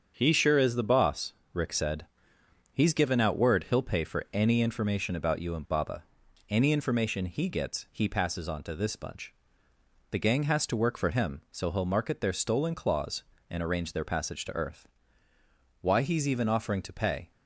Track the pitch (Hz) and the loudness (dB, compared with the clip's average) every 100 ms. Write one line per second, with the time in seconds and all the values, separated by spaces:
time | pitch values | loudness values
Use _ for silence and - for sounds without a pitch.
0 | _ - 139 156 147 147 131 120 110 127 | _ 0 2 4 4 6 4 2 2 4
1 | 85 71 - _ _ 87 80 - 76 78 | 4 0 -10 _ _ -4 -2 -2 -2 -4
2 | - _ _ _ _ _ _ - 165 156 | -8 _ _ _ _ _ _ 0 2 4
3 | 139 123 107 85 123 98 - 123 143 90 | 2 4 2 4 4 2 2 0 0 -2
4 | 80 92 - 101 107 117 113 - 104 101 | 0 -4 -4 0 2 2 0 0 -2 -2
5 | - 85 80 78 85 82 73 78 78 - | -2 -2 0 0 -2 -6 -2 -2 -2 -6
6 | _ _ _ _ _ 107 139 151 135 120 | _ _ _ _ _ 2 2 2 0 0
7 | 110 98 92 98 95 85 67 - - - | 0 -2 -4 -4 -2 -2 -4 -6 -12 -2
8 | 104 107 87 - 80 76 71 78 107 - | 0 2 0 -2 -6 -6 -6 -4 -4 -4
9 | - - - _ _ _ _ _ _ _ | -12 -12 -16 _ _ _ _ _ _ _
10 | _ 101 107 131 147 151 - 113 117 - | _ 0 2 2 2 0 0 0 0 0
11 | 87 110 90 69 _ - 90 92 90 101 | 0 0 -2 -4 _ -4 -2 0 0 0
12 | - - 101 92 - 117 165 165 - 78 | -2 -2 -2 -2 0 0 0 -2 0 0
13 | 71 - _ _ _ 85 82 87 85 82 | -2 -8 _ _ _ -4 0 0 -2 -4
14 | 76 82 - - - - 71 - - _ | -2 -4 -4 -8 -6 -4 -4 -6 -20 _
15 | _ _ _ _ _ _ _ _ 90 101 | _ _ _ _ _ _ _ _ 2 2
16 | 135 165 143 123 110 110 - 98 - - | 2 0 0 0 2 0 0 -4 -4 -4
17 | 107 73 82 _ | -2 -2 -8 _